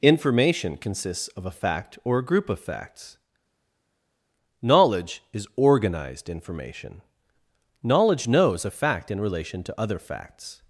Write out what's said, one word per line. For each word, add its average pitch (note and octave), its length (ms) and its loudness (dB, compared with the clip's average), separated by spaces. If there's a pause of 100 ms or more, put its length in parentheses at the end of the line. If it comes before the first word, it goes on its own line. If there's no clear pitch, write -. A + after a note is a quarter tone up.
Information C#3+ 760 4
consists - 520 -6
of F#2 160 -12
a F#2 60 -4
fact - 540 -4
or B2 140 0
a B2+ 60 -6
group F#3+ 240 0
of G2 80 -2
facts; - 600 -12 (1400)
knowledge A#2+ 640 2 (100)
is G#2 220 -8
organized F#2 760 2
information D2 720 -12 (800)
knowledge D3+ 460 2
knows B2 360 4
a G2+ 60 -4
fact C#3 400 -4
in G2+ 100 -4
relation F#2 440 -4
to - 180 -10
other G#2 160 -4
facts. - 720 -14